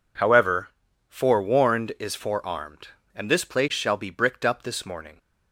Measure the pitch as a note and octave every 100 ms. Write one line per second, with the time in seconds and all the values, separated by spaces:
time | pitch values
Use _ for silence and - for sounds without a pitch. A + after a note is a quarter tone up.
0 | _ - G#2 A#2+ F#2+ F2+ - _ _ _
1 | _ - C3 A2 G2 C3 B2+ A2+ A2+ -
2 | G#2+ - A2 G#2 F#2+ E2 D2+ D2+ - _
3 | _ - G#2 F3 - B2+ C#3+ - - G#2
4 | G2 F2 A#2+ - A#2+ A#2+ B2 - G2 E2+
5 | D2+ D2+ _ _ _